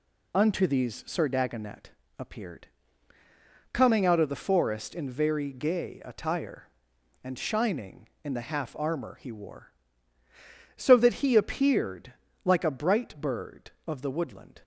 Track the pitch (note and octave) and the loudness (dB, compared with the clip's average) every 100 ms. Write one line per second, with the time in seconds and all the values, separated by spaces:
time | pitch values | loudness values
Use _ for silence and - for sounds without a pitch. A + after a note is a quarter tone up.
0 | _ _ _ F#3 A3 - F3 C3+ B2 - | _ _ _ 2 2 4 2 2 0 -4
1 | - - D3 C3 B2+ A#2 G#2+ G#2+ - _ | -8 -2 0 0 -2 -4 -10 -12 -20 _
2 | _ - D#3+ - F2+ E2+ - _ _ _ | _ -12 -12 -10 -12 -12 -20 _ _ _
3 | _ _ _ _ _ - _ - B3+ A3 | _ _ _ _ _ -20 _ 2 4 4
4 | F#3 E3+ D3 C#3 - F#3+ B2 G#2+ - F3 | 4 4 2 -2 0 2 2 -2 -6 -8
5 | C#3 B2+ D#3 D3+ C#3+ C3 D3 F3+ A2+ A2 | -6 0 0 0 -4 -4 -2 -2 -6 -10
6 | - - D#3 E3+ A2 - - _ _ _ | -14 -6 -4 -2 -4 -12 -20 _ _ _
7 | _ _ C3 B2+ - G#3+ A#3 D3+ G2 F#2 | _ _ -12 -8 -4 0 0 -2 -8 -16
8 | G2+ _ C#3+ B2 A2 D3 B2+ - D3+ D#3+ | -20 _ -6 -6 -4 -4 -4 -4 -2 -2
9 | A2 - C3 G#2+ G2+ - - _ _ _ | -6 -10 -10 -10 -12 -14 -20 _ _ _
10 | _ _ _ - - - - - - B3 | _ _ _ -20 -20 -20 -20 -6 8 8
11 | A#3+ - C#4 A#3 - - C#4 A#3 G#2 F#2 | 8 4 4 4 2 0 2 2 0 -6
12 | A#2+ - _ _ F3+ F3 E3 C3 D3+ A3 | -14 -20 _ _ 0 2 2 0 2 0
13 | A#3+ D3+ C#3+ A2+ F2 - - _ - C#3 | 0 -6 -4 -4 -6 -14 -20 _ -8 -6
14 | C#3 C#3+ D#3 G#2 G2+ - | -4 -4 -6 -8 -18 -20